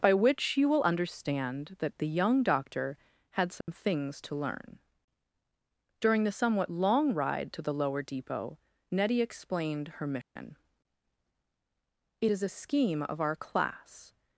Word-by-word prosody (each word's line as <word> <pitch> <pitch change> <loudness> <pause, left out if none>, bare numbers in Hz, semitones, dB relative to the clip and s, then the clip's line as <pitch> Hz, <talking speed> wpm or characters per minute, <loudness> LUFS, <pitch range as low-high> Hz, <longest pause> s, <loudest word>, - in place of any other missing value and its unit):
By 195 -1 +8
which 255 +7 +4
you 280 +1 +6
will 295 -1 +4
understand 145 - -1
that 155 -2 -3
the 155 - -1
young 190 +12 +4
doctor 135 - 0 0.3
had 180 -2 +1
some 165 - -10
things 145 -8 -2
to 150 - -7
learn. 145 -2 -6 1.2
During 220 -1 +5
the 210 - +2
somewhat 215 -3 +1
long 220 - +3
ride - - -1
to 165 - -7
the 150 -1 -2
lower 145 -1 0
depot, 135 +3 -7 0.3
Nettie 210 +6 +3
explained 155 -9 -4
her 150 - -5
mission:" 135 -3 -8 1.6
It 225 -1 +3
is 205 -2 0
a 200 - +1
scheme 200 - 0
of 150 - -6
our 155 0 +1
class. - - -4
175 Hz, 140 wpm, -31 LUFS, 145-215 Hz, 1.6 s, By